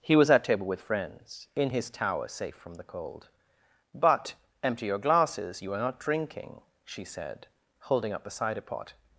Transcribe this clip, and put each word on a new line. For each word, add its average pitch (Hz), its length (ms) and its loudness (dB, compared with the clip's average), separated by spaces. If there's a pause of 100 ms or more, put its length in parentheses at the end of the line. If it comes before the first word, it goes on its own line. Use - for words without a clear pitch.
He 160 120 4
was 151 160 8
at 123 120 8
table 101 220 0
with 92 160 -4
friends, - 720 -8
in 139 140 0
his 120 220 -4
tower, 87 380 -2
safe - 280 -10
from 87 200 -16
the - 80 -14
cold. 80 440 -12 (680)
"But, 156 400 2 (300)
empty 117 220 -2
your 101 120 0
glasses. 135 640 2
You 98 120 -4
are 98 40 -4
not 127 220 -4
drinking," - 600 -4 (220)
she - 200 -12
said, - 440 -12 (320)
holding 110 340 0
up - 100 -8
the 101 60 -12
cider 110 320 -4
pot. - 320 -10 (240)